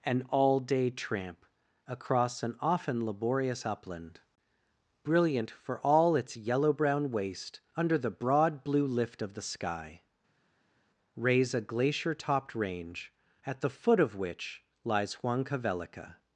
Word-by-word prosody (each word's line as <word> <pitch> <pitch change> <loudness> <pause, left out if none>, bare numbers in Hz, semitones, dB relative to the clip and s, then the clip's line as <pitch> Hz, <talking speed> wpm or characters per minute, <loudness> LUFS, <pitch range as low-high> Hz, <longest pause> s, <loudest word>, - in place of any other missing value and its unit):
An 125 0 0
all 135 0 +5
day 130 -1 +1
tramp 100 -7 -6 0.4
across 125 -1 0
an 115 0 -4
often 150 -8 0
laborious 120 +4 -1
upland, 85 -6 -8 0.8
brilliant 155 -7 +2
for 125 -4 -8
all 155 +3 +6
its 120 - -3
yellow 125 +7 +2
brown 145 -1 +1
waste 95 -5 -5 0.2
under 165 -1 +2
the 120 -5 -2
broad 145 +3 +2
blue 145 0 +2
lift 120 -2 -2
of 105 -3 -6
the 105 - -10
sky, 85 -2 -7 1.1
raise 125 +1 +3
a 120 - +1
glacier 135 +9 0
topped 140 -4 -2
range, 90 -5 -6 0.3
at 135 -1 -7
the 145 - 0
foot 230 -5 +4
of 115 -11 +2
which 90 -3 -7 0.2
lies 105 -3 -1
Huancavelica. 120 - -3
125 Hz, 130 wpm, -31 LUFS, 110-140 Hz, 1.1 s, all